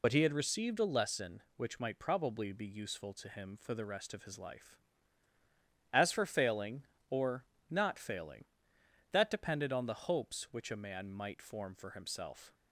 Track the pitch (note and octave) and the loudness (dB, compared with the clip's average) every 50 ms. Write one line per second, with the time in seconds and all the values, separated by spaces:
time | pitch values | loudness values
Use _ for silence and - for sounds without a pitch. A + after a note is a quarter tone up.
0 | - A#2 A#2+ D3 D#3+ D#3 D3 D3 C#3 - - G#3 A3+ A#3+ A3+ G#3+ A3 G3 C#3+ A#2+ | 6 8 8 8 6 6 4 2 0 0 0 0 0 0 2 2 2 4 4 4
1 | G#2 - - - G2+ F2 F2 G#2 - _ _ - A#2+ A2+ - - B2 A2+ G#2 _ | 4 4 0 -4 -4 -6 -8 -12 -16 _ _ -4 -4 -4 -2 -2 -2 -2 -2 _
2 | - - F3 F#3+ D#3 B2+ A2 A2 G#2+ G2+ G2 G#2 G#2+ G2+ G2 G#2+ G#2 G2+ - - | 0 2 2 2 2 0 0 0 -2 -2 -2 -6 -6 -6 -6 -8 -6 -6 -6 -6
3 | - G2+ G2 - - F#2+ - G#2+ G2 F#2+ G2 - - - A#2+ A2+ A2 G#2 G2+ F#2+ | -6 -8 -8 -8 -12 -10 -10 -8 -8 -8 -10 -10 -6 -4 -4 -4 -2 -4 -6 -6
4 | - - - G2 - G2+ G2 - F#2 F2+ - - - - - _ _ _ _ _ | -6 -8 -10 -10 -10 -12 -10 -10 -10 -10 -10 -12 -16 -20 -20 _ _ _ _ _
5 | _ _ _ _ _ _ _ _ _ _ _ _ _ _ _ _ _ _ - C3 | _ _ _ _ _ _ _ _ _ _ _ _ _ _ _ _ _ _ 6 6
6 | E3+ F3 - A#3 G3+ - - D#3+ C3+ A#2+ A2 G#2 G2+ G#2+ A#2+ C#3 C#3 _ _ _ | 6 8 4 0 -2 2 4 4 4 4 4 2 -2 -4 -6 -10 -12 _ _ _
7 | _ _ C3+ C3 C3 B2+ B2 C3 - _ _ _ _ _ D#3+ F#3+ G#3+ F#2+ - - | _ _ 0 0 2 0 -2 -4 -8 _ _ _ _ _ 0 0 2 0 0 -6
8 | - - G#2+ F2+ D#2+ D#2 B1+ A1 - _ _ _ _ _ _ _ _ _ _ _ | -6 -4 -4 -4 -4 -8 -12 -16 -18 _ _ _ _ _ _ _ _ _ _ _
9 | _ _ - F#3+ A3 - - G#3 - - D#3 D3 D3 C3+ C3 B2+ B2 A#2 A2 - | _ _ 4 4 4 4 0 -4 0 -2 0 0 0 2 0 0 0 -2 -4 -4
10 | - - F3 D3+ A2+ _ - - - - - A#2 - - A2+ G#2 G2+ G2+ F#2+ F#2 | 0 0 0 0 0 _ -8 -10 -10 -6 -8 -8 -4 -4 -6 -6 -6 -6 -6 -6
11 | G2 G2 F#2+ G2+ G2+ G#2 - - - - - G#2+ G2+ F#2+ F#2+ - - G2 - G2+ | -6 -6 -6 -6 -6 -6 -8 -10 -14 -10 -8 -6 -6 -6 -8 -10 -12 -12 -10 -10
12 | F2+ - - - F2 D2+ - - - - _ _ _ _ | -8 -8 -6 -6 -6 -8 -8 -12 -18 -20 _ _ _ _